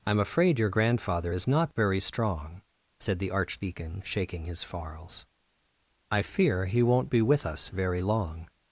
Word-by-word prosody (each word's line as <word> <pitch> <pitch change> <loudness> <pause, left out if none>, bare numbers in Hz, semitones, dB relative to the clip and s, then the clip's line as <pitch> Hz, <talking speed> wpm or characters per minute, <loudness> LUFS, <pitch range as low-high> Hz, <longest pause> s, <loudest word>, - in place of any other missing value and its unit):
"I'm 105 0 +3
afraid 165 - +3
your 110 -2 +2
grandfather 95 -5 +1
is 90 +6 -2
not 155 +5 +3
very 100 -4 +2
strong," 90 -5 -2 0.4
said 95 - 0
the 95 -1 -3
archdeacon, 90 -1 -3
shaking 90 -3 -2
his 90 +1 -3
farls. 85 -1 -7 0.9
"I - - +3
fear 95 +1 +1
he 120 +6 +3
won't 125 +1 +3
be 120 - +4
with 140 - +3
us 75 0 -3
very 90 -1 -1
long." 90 -6 -2
95 Hz, 160 wpm, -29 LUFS, 85-110 Hz, 0.9 s, be